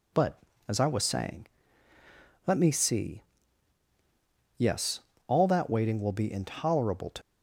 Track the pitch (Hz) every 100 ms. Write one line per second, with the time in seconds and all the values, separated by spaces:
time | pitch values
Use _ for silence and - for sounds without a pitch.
0 | _ - 117 - _ _ - 104 143 127
1 | - - - - - _ _ _ _ -
2 | - - - _ - 190 165 143 - 113
3 | 101 107 _ _ _ _ _ _ _ _
4 | _ _ _ _ _ _ 117 - - -
5 | _ _ - 135 185 180 143 113 110 110
6 | 101 98 107 98 95 - 156 165 113 98
7 | 85 - - _